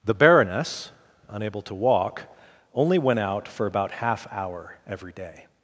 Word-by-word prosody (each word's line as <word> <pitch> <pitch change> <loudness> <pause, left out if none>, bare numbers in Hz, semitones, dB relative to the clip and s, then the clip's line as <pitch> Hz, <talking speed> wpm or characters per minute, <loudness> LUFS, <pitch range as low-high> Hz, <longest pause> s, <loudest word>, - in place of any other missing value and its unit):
The 110 +2 0
baroness, - - +5 0.4
unable 105 0 -8
to 100 - -12
walk, 120 +7 +1 0.5
only 160 +8 +3
went 130 -8 +2
out 100 0 -4
for 110 - -5
about 100 -1 -3
half 115 -1 -3
hour 90 -4 -9
every - - -12
day. - - -16
105 Hz, 150 wpm, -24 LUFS, 100-115 Hz, 0.5 s, baroness